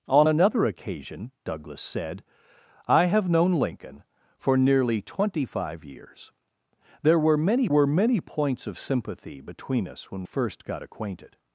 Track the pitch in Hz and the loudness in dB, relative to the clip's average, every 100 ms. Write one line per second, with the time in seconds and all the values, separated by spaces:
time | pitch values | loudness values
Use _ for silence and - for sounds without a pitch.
0 | - 139 156 156 196 233 127 - - 82 | 4 4 6 4 2 2 -2 -2 -8 -8
1 | 69 78 120 _ - 80 76 71 - 113 | -10 -12 -12 _ -8 -8 -10 -14 -8 -6
2 | 80 92 _ _ _ _ _ _ - 139 | -6 -8 _ _ _ _ _ _ 2 2
3 | 180 208 185 165 180 170 98 - 65 69 | 4 2 2 2 4 2 0 -4 -16 -18
4 | _ _ _ _ - 131 131 135 123 113 | _ _ _ _ 0 4 4 4 2 -2
5 | - - 208 160 127 107 82 82 76 64 | -4 -4 -2 -2 -4 -4 -6 -8 -14 -16
6 | - - - _ _ _ _ _ _ _ | -20 -20 -20 _ _ _ _ _ _ _
7 | 147 170 156 151 160 247 214 147 143 156 | 2 4 4 2 2 0 2 4 4 2
8 | 233 220 - - 147 123 - 90 - 131 | 2 0 -2 -2 -2 -2 -6 -10 -2 -2
9 | 107 90 85 73 67 - - 131 87 64 | -2 -10 -12 -12 -14 -14 -4 -2 -2 -10
10 | - 95 90 139 117 - - 80 71 - | -12 -10 -6 -4 -4 -6 -10 -8 -10 -8
11 | 107 90 - _ _ | -8 -8 -14 _ _